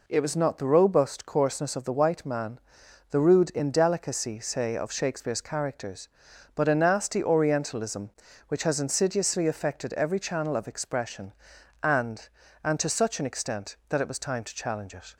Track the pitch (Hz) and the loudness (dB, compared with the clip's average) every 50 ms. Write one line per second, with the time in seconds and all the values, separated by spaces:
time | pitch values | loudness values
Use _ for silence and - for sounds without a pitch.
0 | _ _ 143 151 143 151 - 165 165 156 - - 143 131 143 170 185 202 175 156 | _ _ 0 0 0 2 0 2 2 2 2 0 0 4 6 6 6 8 6 4
1 | 135 - - - - - - 156 139 135 - - 151 135 - 139 123 131 123 139 | 2 2 -4 -14 -14 -2 0 2 2 2 0 -4 -6 -6 -6 -6 -4 -4 0 2
2 | 151 160 170 - - 143 123 117 113 107 120 - _ _ _ - - - - _ | 2 2 2 -2 -6 -6 -4 -4 -4 -6 -8 -14 _ _ _ -20 -20 -20 -20 _
3 | _ _ - 143 147 170 185 185 175 170 - 160 147 143 127 160 165 170 175 165 | _ _ 0 4 6 8 8 8 6 2 0 -2 -2 0 4 4 4 4 2 0
4 | - 151 127 - - 127 107 107 - - - 135 120 113 113 80 - - - - | -4 -6 -6 -4 -6 -6 -8 -8 -8 -6 -2 -2 -2 -2 -2 -4 -4 -6 -4 -2
5 | 151 135 127 - - 127 117 - _ - 156 151 147 139 - - - 101 90 - | -2 -2 -2 -4 -6 -6 -6 -6 _ -6 -4 -4 -4 -4 -6 -8 -12 -12 -12 -12
6 | - _ _ _ _ - - - - _ _ - 151 151 151 151 165 175 190 202 | -16 _ _ _ _ -20 -20 -20 -20 _ _ 0 2 4 4 6 6 4 4 2
7 | 202 - - 202 - - 165 160 156 151 147 143 143 - - 113 110 107 - 104 | -2 -2 -2 -2 2 4 4 4 4 4 2 0 -2 -4 -6 -6 -6 -6 -6 -8
8 | 101 107 _ - - - - - _ _ 151 - - 170 147 143 143 139 - - | -10 -10 _ -20 -20 -20 -20 -20 _ _ -6 -2 0 -2 0 0 -2 -2 0 0
9 | 196 185 - 202 185 - - 185 165 156 151 - - 151 - _ - 131 - - | 0 2 2 0 -2 0 0 0 0 0 0 0 -4 -4 -4 _ -8 -6 -2 -2
10 | 151 156 190 196 - - 180 165 156 156 143 117 107 127 - - - _ - 127 | -2 0 0 -4 -4 -4 -4 -2 -2 -2 -2 -2 -4 -6 -10 -10 -8 _ -2 -2
11 | 117 - - - 98 95 - _ - - - - - _ _ _ - 151 147 131 | -2 -4 -8 -12 -14 -14 -16 _ -20 -20 -20 -20 -20 _ _ _ 2 4 4 4
12 | 120 117 110 - - - _ _ - - - _ - 151 156 151 - 156 - - | 2 0 -6 -10 -14 -20 _ _ -20 -20 -20 _ -2 -2 0 0 0 -2 2 2
13 | 226 226 - - 151 123 - - - - 113 104 101 - - _ _ _ - 143 | 0 0 0 -4 -4 -4 -4 -6 -6 -4 -6 -6 -6 -12 -18 _ _ _ -2 -2
14 | 131 - 131 - - 143 127 120 107 - - - - 123 110 107 101 92 - 90 | 0 -2 -4 -8 -6 -4 -4 -6 -6 -8 -12 -8 -6 -4 -4 -4 -6 -10 -14 -16
15 | - - - | -16 -16 -20